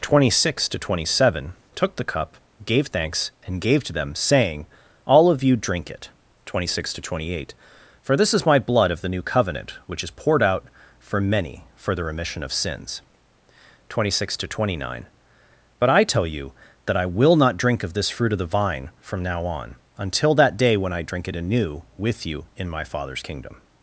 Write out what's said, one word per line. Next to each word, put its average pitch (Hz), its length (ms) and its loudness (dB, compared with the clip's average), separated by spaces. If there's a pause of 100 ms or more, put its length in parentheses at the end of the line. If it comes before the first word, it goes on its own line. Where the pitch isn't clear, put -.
Twenty 143 440 4
six - 240 -2
to 92 100 -4
twenty 85 400 -2
seven 85 340 2 (220)
took 196 200 -2
the - 80 -6
cup, - 320 -4 (300)
gave 135 220 2
thanks, 80 420 -4 (160)
and 92 160 -4
gave 131 220 2
to - 100 -10
them, 76 220 -4
saying, 87 500 0 (400)
"All 156 240 8
of 139 140 0
you 131 120 6
drink 92 360 -4
it, - 180 -16 (380)
twenty 90 300 -4
six 87 160 -6
to - 80 -8
twenty 80 280 -6
eight 80 240 -6 (480)
for 135 160 2
this 208 160 4
is 185 120 2
my 147 120 6
blood 120 320 4
of 82 120 -4
the 92 80 -4
new 90 120 -2
covenant, 85 540 0 (100)
which - 180 -8
is 85 60 -10
poured 151 320 0
out 95 240 2 (340)
for - 220 -2
many 98 440 -2 (100)
for - 180 -4
the 87 100 -2
remission 80 380 -6
of 69 100 -8
sins. - 520 -6 (880)
Twenty 104 300 0
six 101 180 -4
to - 100 -8
twenty 95 340 -4
nine 62 240 -8 (720)
But 123 120 4
I 180 120 6
tell 101 220 0
you 73 280 -8 (340)
that 95 100 0
I 92 80 0
will 113 300 4
not 131 200 4
drink 120 280 0
of 87 100 -6
this 98 160 -2
fruit 113 240 0
of 95 60 -2
the 90 60 -2
vine 82 440 -2 (100)
from - 220 -8
now 87 240 -4
on, 73 300 -6 (240)
until 104 340 0
that 131 240 4
day 117 200 4
when 92 160 -2
I 87 100 -4
drink 90 240 -6
it 90 80 -6
anew 85 480 -2 (120)
with 113 300 -4
you 78 200 -6 (120)
in 92 100 -6
my 80 160 -6
Father's 69 380 -8
Kingdom." - 420 -12 (220)